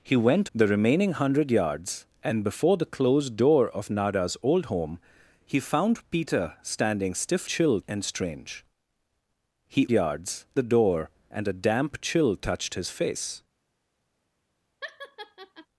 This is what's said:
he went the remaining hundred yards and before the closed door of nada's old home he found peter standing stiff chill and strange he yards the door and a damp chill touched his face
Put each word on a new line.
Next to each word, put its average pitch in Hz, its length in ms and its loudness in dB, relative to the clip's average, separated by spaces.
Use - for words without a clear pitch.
he - 120 2
went 127 380 4
the 110 140 6
remaining 123 460 4
hundred 139 380 2
yards 85 540 -2
and 113 200 -2
before 156 340 2
the - 120 -4
closed 135 460 0
door 123 340 4
of - 200 -8
nada's 101 520 0
old 165 260 0
home 85 320 -4
he 139 160 -2
found 190 500 0
peter 143 520 -2
standing 98 520 -2
stiff - 360 -4
chill 147 420 0
and 104 160 -6
strange - 600 -8
he - 240 0
yards 85 540 -2
the 123 120 -2
door 98 420 2
and 101 160 -6
a 98 60 -2
damp 110 480 -2
chill 139 340 2
touched - 400 -6
his 90 160 -8
face - 520 -8